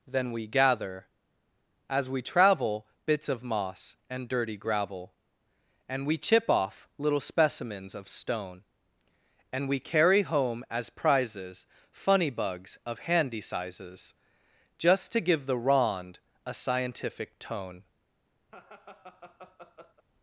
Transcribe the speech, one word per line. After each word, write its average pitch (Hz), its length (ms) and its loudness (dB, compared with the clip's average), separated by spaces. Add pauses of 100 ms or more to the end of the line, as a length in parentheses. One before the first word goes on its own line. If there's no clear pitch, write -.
Then 127 240 -2
we 117 160 -4
gather 110 600 2 (800)
as 135 200 0
we 131 120 -2
travel 131 680 4 (200)
Bits 151 220 0
of 123 140 -2
moss 104 540 -4 (120)
and 127 200 -8
dirty 113 280 -2
gravel, 101 580 -4 (720)
And 135 160 -4
we 156 120 0
chip 226 320 2
off 104 380 2 (120)
little 147 200 2
specimens 113 760 0
of 101 120 -10
stone; 101 560 -6 (880)
And 135 160 -4
we 135 120 0
carry 180 440 4
home 131 460 0
as 117 200 -4
prizes 110 760 0 (240)
Funny 185 400 2
bugs 95 520 -4
of 117 160 -6
handy 139 420 0
sizes, 92 760 -8 (640)
Just 180 320 4
to 226 100 0
give 160 240 0
the 131 120 0
rond 117 640 0 (260)
a 127 80 -8
scientific 123 840 -4
tone. 95 460 -8 (2500)